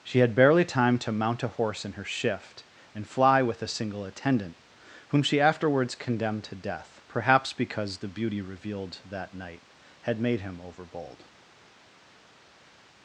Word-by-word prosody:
She 125 - +1
had 120 -3 +5
barely 150 +7 +8
time 125 -7 +3
to 115 -1 -5
mount 110 +3 -1
a 125 - -1
horse 110 -4 -3
in 100 - -9
her 100 - -11
shift - - -4 0.3
and 105 -1 -10
fly 135 0 +5
with 115 -2 -2
a 110 - -5
single 105 -3 -5
attendant, 100 -2 -2 0.5
whom 145 0 +3
she 145 +1 +3
afterwards 145 -4 +3
condemned 110 -3 -3
to 95 - -13
death, 95 - -10
perhaps 135 +1 +3
because 105 -6 -5
the 105 - -9
beauty 105 +1 -4
revealed 95 -1 -10
that 95 0 -10
night 85 -2 -14 0.4
had 120 -2 -3
made 120 -2 0
him 95 -3 -11
overbold. 85 -1 -16
110 Hz, 155 wpm, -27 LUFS, 95-125 Hz, 0.5 s, barely